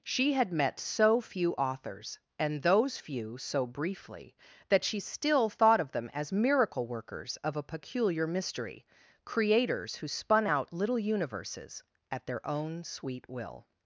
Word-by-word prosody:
She 275 +3 +2
had 255 -8 +2
met 145 -5 +1
so 220 +2 +4
few 180 -6 -1
authors, 130 -6 -4 0.2
and 150 -2 -1
those 215 +10 +5
few 120 -5 -7
so 135 0 -2
briefly, 150 +10 -7 0.3
that 195 -2 +5
she 210 - 0
still 275 +2 +2
thought 220 +1 +6
of 140 -5 -5
them 120 -1 -4
as 145 +1 -5
miracle 220 - +3
workers 120 +1 -7
of 155 0 -4
a 150 - -2
peculiar 160 - -1
mystery, 185 +3 -4 0.4
creators 225 +2 +2
who 155 - -7
spun 215 +8 +3
out 145 -3 +1
little 210 +8 0
universes 210 - -4 0.3
at - - -6
their - - -6
own 155 +3 -4
sweet 130 -5 -8
will. 115 - -10
170 Hz, 150 wpm, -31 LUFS, 140-220 Hz, 0.4 s, thought